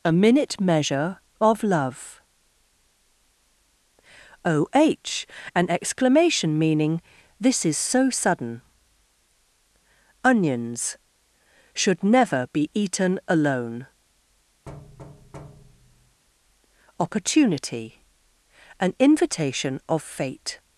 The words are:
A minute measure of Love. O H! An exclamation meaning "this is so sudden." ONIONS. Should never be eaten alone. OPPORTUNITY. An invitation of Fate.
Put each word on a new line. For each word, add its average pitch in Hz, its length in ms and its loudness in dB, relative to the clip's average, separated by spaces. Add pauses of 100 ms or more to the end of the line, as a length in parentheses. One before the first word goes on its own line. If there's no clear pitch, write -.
A 170 80 2
minute 226 480 2
measure 160 600 -2 (200)
of 220 220 2
Love. 151 600 -4 (2250)
O 160 300 2
H! - 540 0 (300)
An 180 120 2
exclamation 254 880 0
meaning 156 440 0 (400)
"this 240 240 0
is 160 120 0
so 262 320 0
sudden." 127 520 -4 (1600)
ONIONS. 131 760 0 (760)
Should - 300 0
never 202 500 2
be 151 220 -2
eaten 190 520 -2
alone. 131 600 -2 (3000)
OPPORTUNITY. 165 1040 0 (800)
An 185 180 0
invitation 160 880 0
of 160 140 0
Fate. - 580 -10 (180)